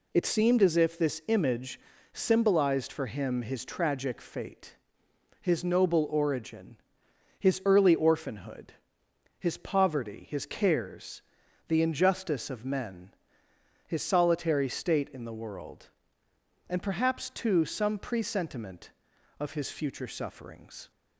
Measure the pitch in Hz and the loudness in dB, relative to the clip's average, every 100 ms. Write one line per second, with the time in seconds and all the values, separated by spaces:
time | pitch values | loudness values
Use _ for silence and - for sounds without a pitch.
0 | _ 175 - - 226 247 190 160 165 - | _ 0 0 2 4 6 6 6 2 2
1 | 160 - - 220 143 120 131 - - - | 0 0 0 2 2 0 -4 -14 -18 -20
2 | _ - - 226 214 170 143 139 - - | _ -6 2 4 6 4 4 0 -2 -6
3 | 127 135 135 123 113 127 - - 165 139 | -4 -2 0 -2 -2 -6 -6 -2 -2 0
4 | 127 120 - 135 107 - - _ _ _ | -4 -6 -8 -8 -8 -10 -20 _ _ _
5 | _ _ _ _ - 165 175 180 185 165 | _ _ _ _ -2 -2 0 2 4 2
6 | 151 151 147 131 110 110 95 113 _ _ | 2 0 0 -2 -6 -14 -16 -20 _ _
7 | _ _ _ _ 190 185 196 196 190 160 | _ _ _ _ 2 2 4 6 6 6
8 | 160 160 - 104 90 - - - _ _ | 4 2 -2 -10 -12 -14 -16 -20 _ _
9 | _ _ _ _ 175 - - 196 190 151 | _ _ _ _ -4 -4 -2 2 2 2
10 | 107 104 - 143 - - 202 143 95 90 | -4 -10 -6 -6 -6 0 2 2 0 -10
11 | - - _ _ _ _ _ 160 165 143 | -14 -16 _ _ _ _ _ 2 2 4
12 | 185 185 - 139 - 120 127 139 110 90 | 2 2 -4 -4 -4 -8 -4 -4 -4 -10
13 | 90 _ _ _ _ _ _ _ _ 160 | -18 _ _ _ _ _ _ _ _ -4
14 | - 180 170 170 165 147 135 - - 156 | 0 2 4 2 2 0 0 -4 0 0
15 | 139 131 117 113 110 95 78 73 - _ | 0 -8 -10 -8 -8 -8 -10 -14 -20 _
16 | _ _ _ _ _ _ _ 180 202 175 | _ _ _ _ _ _ _ -4 -4 0
17 | 254 262 - - 233 180 156 - 208 208 | 0 -2 -8 -4 2 2 2 0 -2 -2
18 | - 233 - 202 165 127 101 90 - _ | -4 -4 -2 -4 -4 -6 -10 -12 -20 _
19 | _ _ _ _ 147 151 139 - 147 - | _ _ _ _ -6 -4 -6 -4 -6 -4
20 | 127 - 113 - - - - - - _ | -8 -6 -8 -8 -16 -16 -16 -18 -18 _
21 | _ | _